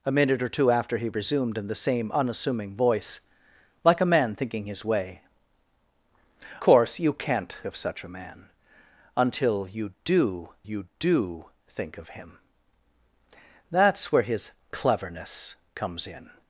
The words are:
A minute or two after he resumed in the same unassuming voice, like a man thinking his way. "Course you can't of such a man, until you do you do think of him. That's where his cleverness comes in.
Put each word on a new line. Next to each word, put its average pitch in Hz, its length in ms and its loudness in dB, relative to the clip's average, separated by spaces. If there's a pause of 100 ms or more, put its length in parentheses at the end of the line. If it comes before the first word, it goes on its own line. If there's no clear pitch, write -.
A 139 60 0
minute 135 300 2
or 123 80 -2
two 131 220 4
after 120 260 0
he 113 120 -4
resumed 113 480 0
in 101 100 -6
the 107 80 -4
same 120 360 2
unassuming 117 640 -2
voice, 117 440 4 (640)
like 170 180 4
a 185 40 4
man 143 300 2
thinking 113 300 -6
his 101 180 -8
way. 95 380 -4 (1400)
"Course 123 400 6
you 156 140 2
can't 113 520 -4
of 95 100 -6
such - 280 -6
a 85 40 -14
man, 90 400 -16 (680)
until 117 520 0
you 101 240 -8 (120)
do 107 580 0
you 104 240 -10 (120)
do 104 520 0 (180)
think - 300 -10
of 87 120 -18
him. 80 280 -20 (1300)
That's 190 420 2
where 131 100 4
his 107 300 -2 (180)
cleverness 90 840 -2 (180)
comes 87 320 -6
in. - 240 -16 (200)